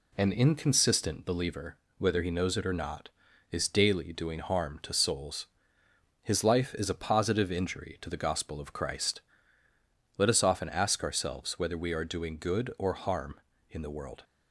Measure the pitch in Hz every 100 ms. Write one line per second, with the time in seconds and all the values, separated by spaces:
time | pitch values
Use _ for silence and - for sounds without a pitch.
0 | _ - 98 107 131 156 147 131 - 110
1 | 85 76 - 87 87 78 82 - _ _
2 | 92 87 87 85 92 90 95 87 76 76
3 | - _ _ _ _ 85 - 104 104 92
4 | 80 82 80 80 - 95 78 78 - -
5 | - 78 73 - - _ _ _ _ _
6 | _ _ - 101 107 123 131 - 95 90
7 | - 110 104 107 95 87 90 - - -
8 | - 76 78 78 - 73 71 - 71 67
9 | - - _ _ _ _ _ _ _ _
10 | _ - 101 - 95 90 82 85 101 -
11 | - - - 67 - - 85 85 85 80
12 | 80 87 82 78 90 95 123 - 95 87
13 | - 90 69 - _ _ _ - 73 73
14 | 67 57 - _ _